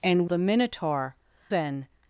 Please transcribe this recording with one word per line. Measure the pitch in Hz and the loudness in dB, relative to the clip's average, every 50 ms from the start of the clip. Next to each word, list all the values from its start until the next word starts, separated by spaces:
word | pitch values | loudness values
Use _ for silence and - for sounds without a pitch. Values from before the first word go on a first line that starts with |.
| - | 2
'And | 185 180 180 175 | 4 4 4 2
the | 175 175 175 | 2 0 0
Minotaur? | 180 196 214 233 247 240 - - 175 156 147 139 131 131 - _ _ _ _ _ _ | 2 2 2 2 0 0 -4 -6 -4 -2 -2 -2 -4 -6 -10 _ _ _ _ _ _
Then? | _ 208 175 156 147 139 139 135 _ _ _ _ | _ -2 -2 -2 -2 -4 -6 -8 _ _ _ _